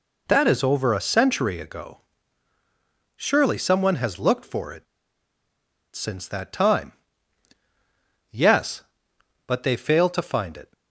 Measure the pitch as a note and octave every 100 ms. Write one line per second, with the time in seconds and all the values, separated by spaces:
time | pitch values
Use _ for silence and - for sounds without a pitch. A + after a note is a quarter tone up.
0 | _ _ - - D4 B2+ C3 C#3 B2+ G2+
1 | - A3 C4+ - A#2 E2+ D#2 E2+ C2+ -
2 | _ _ _ _ _ _ _ _ _ _
3 | _ _ - C#4+ C4 G#2+ - F#3 F#3+ D#3
4 | A#2+ - - C3 - A2 D#2 E2 _ _
5 | _ _ _ _ _ _ _ _ _ -
6 | - F#2 - G2 F#2+ - G3+ D3 C2+ _
7 | _ _ _ _ _ _ _ _ _ _
8 | _ _ _ G#2+ F3+ G3 - - _ _
9 | _ _ _ _ - B2 C3+ A#2+ - D#3
10 | F3+ F3+ - A#2 F2+ D#2 - _ _